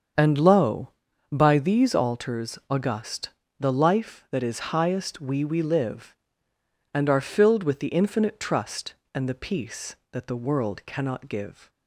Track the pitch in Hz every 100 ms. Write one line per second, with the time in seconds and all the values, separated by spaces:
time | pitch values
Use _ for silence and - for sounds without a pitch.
0 | _ - 156 143 170 202 123 107 127 _
1 | _ _ _ 143 151 147 147 220 254 160
2 | 120 120 - 117 117 - _ 139 131 107
3 | - - - _ _ _ 135 131 160 208
4 | 220 - _ 135 120 113 - 160 170 190
5 | - - 131 139 147 165 156 160 110 113
6 | - _ _ _ _ _ _ _ _ 143
7 | 143 139 - - 214 226 151 139 - 165
8 | 202 226 214 - - 135 104 - - _
9 | _ 139 131 127 - 185 113 - - -
10 | _ 127 - 120 120 147 110 - - -
11 | 135 131 - 107 101 - - _